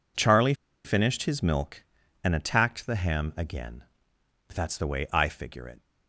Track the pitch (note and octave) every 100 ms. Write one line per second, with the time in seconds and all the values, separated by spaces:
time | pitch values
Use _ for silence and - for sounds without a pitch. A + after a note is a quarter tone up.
0 | _ - A#2 G#2+ B2+ C#3+ _ _ - G2+
1 | A2 - - C#3+ F2 C#2+ C#2+ - _ _
2 | _ _ F#2 D#2+ - A2+ A#2 - - A2
3 | F2 D#2 D#2 D#2 D#2+ C#2+ A#1 A#1 - _
4 | _ _ _ _ _ - E2 - D2+ C#2
5 | D2 E2 D2+ - D2 C2 A#1+ B1 _ _